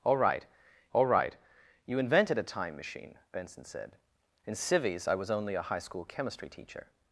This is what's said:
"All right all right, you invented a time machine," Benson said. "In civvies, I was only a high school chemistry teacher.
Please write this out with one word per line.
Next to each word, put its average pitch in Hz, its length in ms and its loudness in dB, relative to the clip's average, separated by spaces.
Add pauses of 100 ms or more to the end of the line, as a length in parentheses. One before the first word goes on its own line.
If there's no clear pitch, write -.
"All 135 140 4
right 85 280 2 (460)
all 131 140 6
right, 87 300 4 (500)
you 123 140 -2
invented 143 380 4
a 107 60 0
time 87 320 -4
machine," - 420 -12 (140)
Benson 90 340 -10
said. - 320 -10 (480)
"In 107 100 -6
civvies, 110 520 2
I 87 80 4
was 98 160 -4
only 104 240 0
a 87 60 0
high 90 180 -4
school 87 260 -10
chemistry - 440 -8
teacher. - 380 -16 (240)